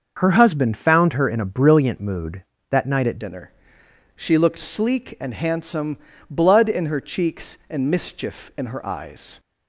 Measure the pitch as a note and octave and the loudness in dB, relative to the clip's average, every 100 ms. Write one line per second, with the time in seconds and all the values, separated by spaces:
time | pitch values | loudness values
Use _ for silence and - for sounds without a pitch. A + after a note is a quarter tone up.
0 | _ - F#3 F3+ A#3 D3+ A#2+ G#2+ - D#3+ | _ 0 2 6 4 4 0 0 4 4
1 | F3 C3 B2+ A2+ G2 A2 C#3+ D#3 C3 G2 | 4 2 -2 0 -4 4 6 6 4 -2
2 | G#2 F#2 E2 F#2 _ _ _ C3+ C3+ C#3 | -4 -4 -6 -10 _ _ _ -2 0 0
3 | A#2+ G2+ G#2 F2+ - _ _ _ _ _ | 0 -4 -10 -12 -18 _ _ _ _ _
4 | _ _ - D#3+ E3 - - - A3+ B3+ | _ _ 0 2 2 0 -8 -4 -2 -2
5 | - - C3 F#2+ D#3+ E3 - D#3+ D3+ D3 | -6 -10 -10 -4 -4 -4 -4 -6 -6 -8
6 | - - _ D3 E3+ G#3 A3 F#3 D#3 D3+ | -12 -20 _ 2 6 6 4 0 -2 -4
7 | - - E3+ - - - _ D3 C3 E3+ | -4 -2 -2 -4 -12 -14 _ -4 0 -2
8 | - - A2 - - - B2 B2 - E2 | -4 -8 -10 -10 -16 -10 -8 -8 -6 -8
9 | D#2 C#2+ - - _ _ | -10 -14 -16 -18 _ _